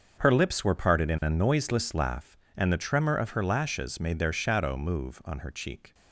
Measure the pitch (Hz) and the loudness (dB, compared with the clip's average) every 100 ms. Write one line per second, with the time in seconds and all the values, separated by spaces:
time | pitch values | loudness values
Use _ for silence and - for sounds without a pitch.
0 | _ - 143 127 185 - 101 87 92 85 | _ 0 4 4 2 0 0 2 4 4
1 | 78 80 78 80 107 151 - 120 - - | 2 0 0 2 2 2 0 -2 -2 -2
2 | 65 62 - - _ - 90 85 - 143 | -2 -4 -12 -20 _ -2 0 0 0 0
3 | 151 147 110 113 95 120 151 - 64 - | 2 0 -2 -2 0 0 -2 -6 -6 -4
4 | 82 82 80 80 - 110 71 67 78 82 | -2 0 0 0 0 0 0 -2 -2 -2
5 | 64 - - 71 67 - - 64 - _ | -4 -10 -10 -10 -10 -10 -10 -12 -18 _
6 | _ | _